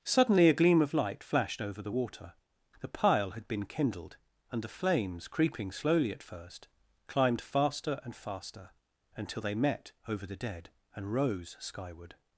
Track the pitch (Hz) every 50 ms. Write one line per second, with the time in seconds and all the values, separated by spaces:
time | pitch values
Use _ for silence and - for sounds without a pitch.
0 | _ - - 262 254 - 208 190 175 165 147 - 170 180 175 165 151 143 - 156
1 | 113 101 104 - - - - 139 110 - - - 110 101 98 104 95 104 101 127
2 | 123 104 - - 90 87 _ _ _ _ _ _ _ _ _ - - - - -
3 | - 202 151 110 101 95 95 113 - _ 110 104 101 - - - 151 123 92 87
4 | 82 82 - _ _ _ _ _ _ _ - 117 110 110 - - - 185 180 131
5 | 101 92 87 85 - - - - 160 156 - - 104 95 - - - 147 170 170
6 | 139 107 95 - - - 92 85 85 90 - - - _ _ _ _ _ _ _
7 | _ - - 139 131 127 120 117 - - - 143 143 143 - - - 156 139 -
8 | - 117 110 - - 113 98 95 - - - 104 95 - _ _ _ _ _ _
9 | _ _ _ - 104 - - 107 107 104 104 110 131 147 117 - _ - _ _
10 | _ - 107 98 98 90 98 90 - 113 92 85 82 - _ _ _ _ _ 107
11 | 98 101 110 131 143 131 104 90 87 - - - - - - - 95 90 85 82
12 | 87 85 - _ _ _ _